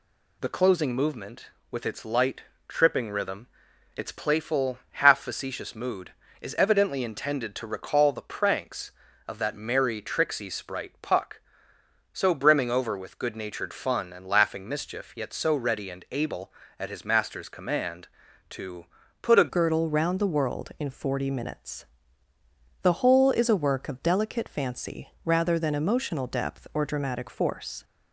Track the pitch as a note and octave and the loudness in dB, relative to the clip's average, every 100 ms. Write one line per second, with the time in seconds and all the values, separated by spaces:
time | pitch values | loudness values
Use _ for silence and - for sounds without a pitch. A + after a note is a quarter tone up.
0 | _ _ _ _ B2+ - F#3 E3 C#3+ B2 | _ _ _ _ -6 4 4 4 2 0
1 | D3+ C3+ G2+ B2 - _ _ A#2+ A#2 - | 0 -2 -12 -14 -20 _ _ -4 -4 -6
2 | A2 A#2+ C3 - - _ - - D#3+ C3+ | -2 2 2 -2 -20 _ -12 2 4 4
3 | A2+ G#2 F#2+ G2 A#2+ _ _ _ _ - | -2 -4 -4 -8 -14 _ _ _ _ -10
4 | - - - D#3 - D3+ C3 A#2+ _ - | -10 -6 0 0 0 -2 0 -4 _ 6
5 | C#3+ C3+ - - C3+ - G#2+ G#2+ B2 G2+ | 6 6 0 -6 -6 -8 -10 -6 -6 -6
6 | F2+ _ _ - - - G3 G3+ G3 C#3 | -10 _ _ -14 -8 0 2 4 2 0
7 | A#2 G#2+ C#3+ D3 A2+ - G#2+ G#2+ - D3 | -4 -4 -4 -4 -4 -8 -6 -6 0 4
8 | D3 A#2+ - - G3+ C3 E2+ - - _ | 4 2 -12 0 2 2 -4 -14 -14 _
9 | - _ - G#2+ G#2+ G2+ A2 C3 B2+ A2 | -20 _ -12 -4 -4 -4 -2 0 0 -2
10 | - - E3 - G2 - - F#2 F2+ _ | -4 -2 0 -2 -8 -10 -8 -8 -8 _
11 | - F3 - - _ _ _ _ _ _ | 2 2 2 -20 _ _ _ _ _ _
12 | _ - F#3+ D3+ C#3+ D3+ B2 B2 A#2+ G2+ | _ 0 0 6 6 6 2 0 -2 -6
13 | F#2 - A#2+ A2 G#2+ - F2+ - C3 A#2+ | -8 -6 -6 -4 -8 -6 -8 -4 -2 -2
14 | F2+ F2+ F#2 G2+ G#2 G2+ G2 C#3+ - F2+ | -4 -12 2 4 4 0 -8 -8 -8 -12
15 | - - A2 - D#3+ D3 A#2+ A2 G2 F2+ | -12 -10 -8 -4 0 0 0 -2 -6 -10
16 | - C#3 D3+ F2+ F#2+ - - _ F#2+ G2+ | -8 -4 -4 -4 -10 -16 -20 _ -8 -8
17 | G#2 A2+ A2 - E2+ - F#2+ C#3+ F2+ E2+ | 0 0 0 -10 -12 -10 -4 -2 -4 -8
18 | - _ - _ _ - F#2+ F2 - _ | -18 _ -20 _ _ -10 -8 -10 -14 _
19 | _ _ - G#3+ D3+ F3+ E3 D#3+ E3 D3+ | _ _ 4 6 6 2 2 2 2 0
20 | E3 F#3 G3+ D3+ C3 - - - C#3+ - | 0 0 0 2 0 -2 -8 -6 -8 -4
21 | C#3 C3+ C3+ C3+ A2 - - - - _ | -4 -2 -2 -2 -4 -10 -14 -16 -18 _
22 | _ _ _ _ _ _ _ _ F#3 E3+ | _ _ _ _ _ _ _ _ 0 4
23 | B3+ C4 C4+ - A#3+ G3 D3 C3+ - C3+ | 6 6 6 4 2 2 2 0 -4 -2
24 | - F#3+ G#3+ - - - C3 A#2+ - - | 0 2 0 -4 -6 -4 -4 -4 -10 -10
25 | C3+ _ - E3 E3+ E3+ D#3 D3 E3 B3 | -14 _ 0 2 2 2 2 2 2 0
26 | - D3 B2+ B2+ D2+ - - D3+ D3 D3 | 0 -4 -2 -2 -2 -6 -6 -2 0 -2
27 | C#3+ B2+ B2 - E3+ - - - _ _ | -2 -4 -8 -2 -2 -2 -10 -12 _ _
28 | _ | _